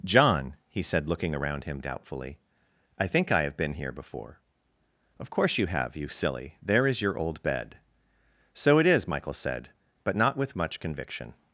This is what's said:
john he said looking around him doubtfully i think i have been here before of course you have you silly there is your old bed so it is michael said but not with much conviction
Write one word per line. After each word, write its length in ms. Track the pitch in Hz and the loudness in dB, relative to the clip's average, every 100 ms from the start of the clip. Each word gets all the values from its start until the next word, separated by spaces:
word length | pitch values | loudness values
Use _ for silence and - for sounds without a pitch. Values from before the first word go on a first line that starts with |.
john 520 | 90 110 143 80 67 73 _ | 6 6 8 4 -2 -12 _
he 120 | 104 | -4
said 260 | 85 85 76 | 0 0 0
looking 280 | 85 87 | -2 0
around 300 | 73 71 71 | -2 -2 -4
him 140 | 80 69 | -6 -8
doubtfully 600 | 67 65 - 69 65 78 _ _ _ _ _ - | -8 -10 -10 -10 -10 -14 _ _ _ _ _ -4
i 100 | 98 | 0
think 240 | 170 185 | 0 2
i 120 | 90 | 2
have 140 | 71 71 | 2 -2
been 160 | 78 | -4
here 180 | 73 69 | -2 -8
before 480 | 58 - 62 55 - _ _ _ _ _ _ _ _ | -10 -12 -12 -12 -18 _ _ _ _ _ _ _ _
of 100 | - | -6
course 280 | - 190 - | 0 0 2
you 100 | 90 | 0
have 280 | 82 62 | 0 -2
you 120 | 78 73 | -4 -8
silly 500 | - 82 62 67 - | -2 -2 -2 -12 -12
there 260 | - 110 135 | 2 2 4
is 140 | 123 | 0
your 160 | 101 - | -2 -2
old 260 | 80 78 | -4 -2
bed 340 | 78 65 57 - _ _ _ _ _ _ _ | -2 -4 -6 -16 _ _ _ _ _ _ _
so 260 | - 143 151 | 0 6 6
it 80 | 165 | 6
is 200 | 151 95 | 4 2
michael 260 | 73 73 | -4 -4
said 360 | - - 62 - _ _ _ | -6 -6 -6 -10 _ _ _
but 140 | - 98 | -4 2
not 200 | 120 135 | 0 0
with 200 | 135 - | -6 -2
much 240 | 82 - | -4 -4
conviction 540 | 87 71 65 - 58 - _ | -8 -8 -10 -12 -12 -16 _